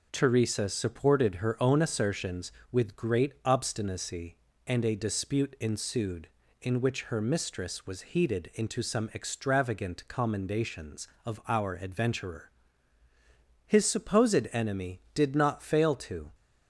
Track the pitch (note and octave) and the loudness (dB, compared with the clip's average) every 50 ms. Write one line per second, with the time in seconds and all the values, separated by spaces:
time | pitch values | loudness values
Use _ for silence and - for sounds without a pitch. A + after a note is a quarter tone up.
0 | _ _ - - D3+ C3 A#2+ B2 A#2 - - - G#2 G2 - - - A2+ - - | _ _ 0 2 4 4 6 4 4 4 0 -2 -2 -2 -2 -4 -4 -4 -6 0
1 | - C#3 C#3+ C3+ C3 G#2 F2+ F2 A2+ A2+ A2+ - B2+ B2+ C#3 D3+ E3 D#3 - - | 4 4 4 6 4 0 0 0 -2 -2 0 2 4 4 4 4 2 0 0 0
2 | A2+ G2+ F#2+ - - F#2+ F2+ F2+ F2+ - - - - _ - B2 A#2 G2 - - | 0 0 0 -2 -6 -6 -6 -6 -8 -10 -16 -20 -16 _ 0 0 0 0 -6 -6
3 | - A2+ A#2 A#2 C3 C#3+ - _ _ C3 C3 C3 - - - - G#2 G2 F#2 F2+ | -2 0 2 2 2 0 -2 _ _ 2 2 2 2 -6 -6 -4 -4 -4 -4 -6
4 | - - F#2 E2+ E2+ E2+ - _ _ _ _ _ _ - B2+ A#2+ A2+ A2+ A2 G2 | -8 -8 -8 -8 -10 -10 -14 _ _ _ _ _ _ -2 0 2 2 0 0 0
5 | A2 G#2 - - - _ C#3+ C#3 C#3 C3+ - _ A2+ A2 G#2+ G#2 - - - B2+ | -2 -2 -2 -4 -4 _ 0 0 0 0 -4 _ -2 -2 -2 -2 -6 -4 -2 -2
6 | G#2+ F#2+ F2+ D#2+ D#2 - _ _ _ _ _ _ - B2+ B2 B2 A#2+ C3+ C3 - | -2 -2 -4 -8 -12 -16 _ _ _ _ _ _ -2 -2 0 2 2 0 0 -2
7 | - - A#2+ A2 G#2+ A#2 D#3 E3+ - - - - F#2 F2 - - _ - F#2+ - | -6 -4 -2 -2 0 0 0 -2 -2 -6 -6 -8 -8 -8 -8 -10 _ -10 -10 -10
8 | - - - E3+ F3 C#3 G#2+ F2+ D#2 - - - A2+ A2 - B2 A2 - - A#2 | -12 -4 0 0 2 2 0 -4 -4 -8 -6 -6 -6 -4 -4 -4 -4 -2 -2 -4
9 | A2 G#2+ - G#2 - - - - - C3+ C3 C#3 C3+ A#2+ G#2+ F2+ G#2 F2+ F2 - | -4 -4 -8 -10 -8 -8 -10 -6 -2 2 2 2 2 0 -2 -4 -4 -8 -8 -10
10 | - _ - - B2 A2+ G#2+ G2 F#2+ F#2 G2+ A2 A#2 - - - D#2 D2 - - | -14 _ -4 -2 0 0 0 -2 -2 -2 -2 -2 -2 -4 -6 -12 -14 -14 -14 -14
11 | - - _ _ _ A#2 A2 - - - A#2 A2 G#2 G2 F2+ F2 G2 F#2+ F2+ - | -16 -16 _ _ _ -10 -10 -8 -4 0 0 0 0 -2 -4 -6 -8 -8 -4 0
12 | A2+ A#2+ A2 - - F#2 E2 D#2+ - _ _ _ _ _ _ _ _ _ _ _ | 0 0 0 -2 -6 -8 -10 -12 -16 _ _ _ _ _ _ _ _ _ _ _
13 | _ _ _ _ _ _ _ _ _ _ _ _ _ _ - G#3+ G3 - - G#3 | _ _ _ _ _ _ _ _ _ _ _ _ _ _ 4 6 6 4 -2 -4
14 | - - F3+ G#3+ B3 A#3 G3+ D3 A2+ - - A#2 A2+ G#2+ G2+ F#2+ F#2 F2+ F#2 - | -4 4 6 6 6 6 4 2 2 2 -2 -2 0 0 -2 -4 -4 -6 -8 -12
15 | - _ _ D3+ D3 C3+ C3+ D3+ D3 D3 - - - - - D3+ D#3+ D#3+ C#3+ - | -18 _ _ 0 0 2 4 2 2 2 2 -4 -4 0 2 4 4 4 2 -2
16 | - - F#2 E2 D2+ D2+ - _ _ _ _ _ _ | -6 -10 -8 -8 -8 -12 -18 _ _ _ _ _ _